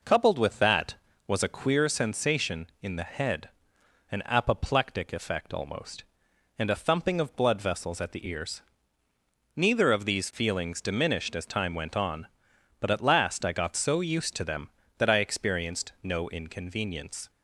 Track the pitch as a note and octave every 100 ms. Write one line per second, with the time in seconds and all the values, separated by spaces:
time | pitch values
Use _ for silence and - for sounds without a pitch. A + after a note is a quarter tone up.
0 | - A#3 A#3 D3+ A2 - G#2 F#2 - -
1 | _ _ - G2 F#2 - C3+ C#3 D3+ -
2 | A2+ G#2+ D3 D3+ - E2 E2 _ G2+ E2+
3 | E2+ - C3+ F#2 - _ _ _ _ _
4 | _ G2+ - A#2+ - A2+ - C3+ - -
5 | E2+ E2+ - D#2+ - E2+ C#2+ - - -
6 | - _ _ _ _ - G#2+ G#2 - E3+
7 | F#3 F3 D3 - B2 G#2 G2+ F2 F2+ E2+
8 | F2 - - D#2 E2 - _ _ _ _
9 | _ _ _ _ _ - F#3+ A#3 E3 G#2+
10 | G#2 G2 - - A2+ F#2 E2+ E2+ - G#2
11 | D#3+ F#2+ - E2+ - G#2+ F#2 E2 D#2 G#2
12 | F#2+ D#2 - _ _ _ _ _ - G#2
13 | B2+ D#3+ F2+ - F2+ E2+ E2+ - - D#3+
14 | F3 D#3+ - - E2+ D2+ - _ _ _
15 | A2+ G#2+ G2+ - G#2+ F2+ E2+ F2 - _
16 | F#2+ E2+ F2 E2+ D#2+ - F2+ A2 G#2+ E2
17 | - - - _